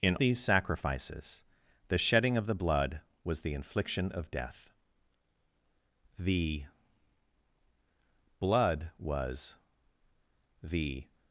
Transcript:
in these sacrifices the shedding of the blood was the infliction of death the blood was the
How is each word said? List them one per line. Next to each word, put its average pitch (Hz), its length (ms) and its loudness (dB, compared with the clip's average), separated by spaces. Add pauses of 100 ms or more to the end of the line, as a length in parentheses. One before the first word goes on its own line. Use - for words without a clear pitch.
in 92 140 4
these 123 280 2
sacrifices - 1000 -2 (440)
the 90 100 2
shedding 120 380 4
of 107 100 0
the 110 80 0
blood 76 460 0 (220)
was 80 200 -2
the 78 120 -2
infliction 92 560 -4
of 87 200 -8
death - 400 -8 (1500)
the 82 460 2 (1700)
blood 92 600 2
was 65 580 -4 (1040)
the 73 440 -2 (240)